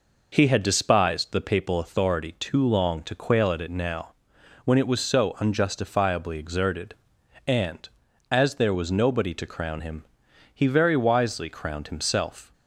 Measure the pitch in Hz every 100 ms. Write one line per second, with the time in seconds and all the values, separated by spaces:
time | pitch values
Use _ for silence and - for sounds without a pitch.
0 | _ _ _ - 143 127 98 - - 110
1 | 87 85 - 95 - 98 - 87 80 -
2 | 95 85 80 - - 139 131 104 90 80
3 | - - - 113 101 82 82 87 87 80
4 | - _ _ _ - - - 131 123 123
5 | - 135 101 - 107 101 98 - 98 -
6 | 98 87 85 78 80 90 95 85 87 -
7 | _ _ _ - - 123 87 85 - _
8 | _ _ _ 123 139 - 110 92 87 95
9 | 123 120 92 82 - - 82 78 78 78
10 | - _ _ _ _ _ 135 143 170 151
11 | 117 123 120 - 82 - 87 73 73 78
12 | - 104 80 - - _